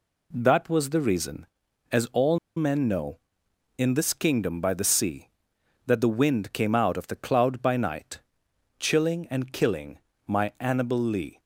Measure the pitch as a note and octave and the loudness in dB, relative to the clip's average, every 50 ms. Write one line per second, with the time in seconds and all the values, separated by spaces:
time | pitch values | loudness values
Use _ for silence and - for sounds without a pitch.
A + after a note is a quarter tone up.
0 | _ _ _ _ _ _ - B2 A#2 B2 C#3+ E3+ - - E3 D#3+ C#3+ C#3 D3 E3 | _ _ _ _ _ _ -6 -4 0 0 0 0 0 0 -2 -2 -2 0 -2 -2
1 | C#3+ A2+ F#2 F2 D#2+ C#2 D2 - - _ _ _ _ _ _ _ _ _ - A#2+ | 0 0 0 -2 -4 -6 -10 -14 -16 _ _ _ _ _ _ _ _ _ -2 -2
2 | A#2 A#2 - A#2 C3 D3+ E3+ E3+ _ _ _ E3 D#3 D3 C#3+ D3 C#3 A#2 G2 F2 | -2 0 0 0 2 2 0 0 _ _ _ -2 -2 0 0 0 0 0 0 -2
3 | D2 D2 - _ _ _ _ _ _ _ _ _ _ _ _ - B2+ B2+ B2+ C3 | -2 -6 -10 _ _ _ _ _ _ _ _ _ _ _ _ -2 0 0 2 0
4 | - - - _ - E3 C#3 A#2 F#2+ F2 E2+ E2+ E2 F#2 F#2+ F2 G2 - - - | 0 -2 -4 _ 0 2 2 2 0 -2 -4 -2 0 -2 0 0 0 0 2 2
5 | A2+ F2 C#2+ C2+ - _ _ _ _ _ _ _ _ _ _ _ _ - B2 A2+ | 0 -2 -4 -8 -16 _ _ _ _ _ _ _ _ _ _ _ _ 0 2 4
6 | B2 A#2 A2 A2 C#3 D3+ C#3 A2 F#2+ - - - A2 G#2 A2 A#2 A2+ F#2 F2 F2+ | 4 2 4 4 2 4 2 0 -2 -4 -2 -2 0 2 2 4 2 2 0 -2
7 | F2 - G#2 - - - C3+ B2 A#2+ C3 B2+ B2 - C3 B2+ B2 A2+ E2+ D2+ D#2+ | -4 -8 -10 -10 -4 0 2 4 4 2 0 0 -2 0 0 0 -2 -2 -4 -8
8 | - _ - - _ _ _ _ _ _ _ _ _ _ _ _ - - D#3 D#3 | -12 _ -18 -18 _ _ _ _ _ _ _ _ _ _ _ _ -4 2 2 2
9 | D#3 E3 E3+ E3+ E3+ - C3+ C3 B2+ C3 - - D#3+ A#2+ F#2 D2+ D2 C#2+ C#2+ - | 2 2 -2 -4 -6 -4 -4 -4 -4 -4 0 2 2 2 2 -2 -6 -10 -16 -20
10 | _ _ _ _ _ - G#2 G2+ G#2 G#2 _ _ B2 B2+ C3 B2+ B2+ A#2+ B2+ A#2+ | _ _ _ _ _ 0 0 2 2 0 _ _ -2 0 0 0 0 0 0 0
11 | A#2+ A#2 G#2+ F#2+ D#2 B1+ - _ _ | 0 0 0 -2 -4 -6 -10 _ _